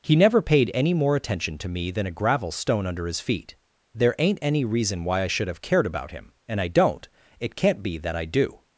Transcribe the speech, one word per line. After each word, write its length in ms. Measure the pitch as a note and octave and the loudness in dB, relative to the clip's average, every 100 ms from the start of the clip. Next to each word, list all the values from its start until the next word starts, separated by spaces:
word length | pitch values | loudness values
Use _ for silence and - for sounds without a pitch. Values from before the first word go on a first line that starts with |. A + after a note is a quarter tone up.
"He 120 | - | 4
never 260 | D#3 G#3 A3+ | 6 6 4
paid 300 | - D3+ A#2 | 4 4 4
any 200 | - D#3 | 2 0
more 220 | F3 C#3+ | 2 2
attention 420 | C#3+ - F#2 - D2+ | 0 -2 -4 -4 -6
to 100 | F#2 | -6
me 220 | F2 F2 | -4 -2
than 160 | F#2+ F#2+ | -2 -4
a 40 | |
gravel 400 | E2+ G#2+ C3+ F2+ | -2 0 0 -2
stone 360 | - - A2 F#2+ | -4 -2 0 0
under 180 | F2 | -4
his 140 | E2+ E2 | -6 -6
feet; 360 | - G2 - - _ _ _ | -4 -4 -6 -20 _ _ _
there 200 | A2 A#2+ - | 2 2 4
ain't 200 | E3+ G#3 | 0 0
any 240 | D3 D3 | 0 0
reason 400 | A#2+ A#2 G#2+ F#2 | 0 0 0 -2
why 180 | E2+ F#2 | -2 0
I 40 | F#2+ | 0
should 220 | - F#2+ | -2 -4
have 120 | F2 | -6
cared 260 | - F#3 G#2 | 0 0 2
about 260 | C#2+ C2+ | -4 -8
him, 200 | C2+ G#1+ _ - | -14 -16 _ -6
and 140 | G#2 | -4
I 80 | F2 | 0
don't; 380 | F2 F3 D2 - _ _ _ | 2 2 0 -16 _ _ _
it 140 | A#2 - | -10 0
can't 260 | G3 G#2 | 0 0
be 160 | G2 E2 | -6 -4
that 160 | E2 | -4
I 100 | E2 | -4
do." 360 | E2 B2 B2 - _ | -2 0 -2 -4 _